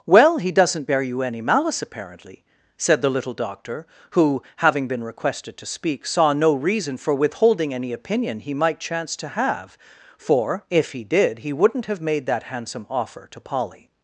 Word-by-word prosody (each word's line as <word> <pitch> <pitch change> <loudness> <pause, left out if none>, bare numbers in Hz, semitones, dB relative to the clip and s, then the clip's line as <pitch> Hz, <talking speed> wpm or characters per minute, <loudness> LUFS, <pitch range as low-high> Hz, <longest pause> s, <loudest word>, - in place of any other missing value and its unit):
"Well, 245 - +9
he 185 0 -2
doesn't 175 -6 +3
bear 135 -2 +2
you 130 0 -3
any 120 -3 -4
malice, 295 - +2
apparently," - - -12 0.4
said - - +3
the 140 - +3
little 130 -1 -3
doctor, 115 +11 -7 0.3
who, 145 -7 +3
having 145 -5 +3
been 125 -2 -4
requested 115 -1 -5
to - - -14
speak, 150 -6 -4
saw 160 -4 +4
no 155 +2 +4
reason 145 0 -1
for 150 +4 -1
withholding 155 - +2
any 125 -1 -5
opinion 200 - -3
he 145 +3 -7
might 160 +3 +1
chance 165 -2 -4
to - - -8
have, - - -3 0.4
"for, 190 - 0
if 160 -5 +2
he 125 -3 -8
did, 110 +2 +2
he 145 +4 -6
wouldn't 220 - +3
have 210 -4 -5
made 155 -4 -2
that - - -1
handsome 115 -4 -8
offer - - -5
to - - -18
Polly." - - -6
145 Hz, 185 wpm, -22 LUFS, 130-175 Hz, 0.4 s, Well